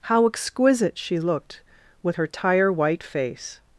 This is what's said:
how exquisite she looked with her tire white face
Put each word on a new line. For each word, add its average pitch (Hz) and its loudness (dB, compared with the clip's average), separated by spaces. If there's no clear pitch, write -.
how 226 2
exquisite 254 0
she - -4
looked 165 -4
with 175 -2
her 160 -2
tire 190 2
white 160 0
face - -8